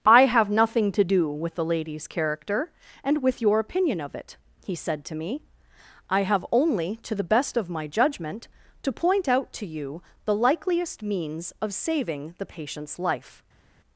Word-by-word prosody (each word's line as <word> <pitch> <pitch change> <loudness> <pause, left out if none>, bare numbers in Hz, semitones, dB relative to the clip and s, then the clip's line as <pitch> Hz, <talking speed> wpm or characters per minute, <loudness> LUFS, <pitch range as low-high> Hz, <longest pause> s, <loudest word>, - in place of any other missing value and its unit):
'I 235 +5 +11
have 230 -5 +4
nothing 220 0 +3
to 205 +1 +4
do 185 -4 +3
with 160 +3 -5
the 165 - -1
lady's 160 -1 -3
character, 165 - -2 0.3
and 285 +2 +2
with 260 -2 +1
your 215 -1 +5
opinion 265 - 0
of 145 - -8
it,' - - -11 0.3
he 185 - -3
said 155 -3 -4
to 160 - -7
me. 185 - -5 0.7
'I 195 +1 +3
have 195 -1 +1
only, 225 - +2
to 225 - -4
the 200 -1 -1
best 230 +11 +2
of 220 -7 0
my 160 -3 -4
judgment, 215 - 0 0.3
to 270 - -1
point 360 - +1
out 255 +1 +2
to 215 - -6
you 155 -2 -7 0.2
the 210 - +2
likeliest 325 - +1
means 170 -5 -4
of 215 -2 -2
saving 170 - -2
the 195 - -5
patient's 150 -2 -8
life. 180 0 -3
200 Hz, 175 wpm, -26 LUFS, 160-245 Hz, 0.7 s, I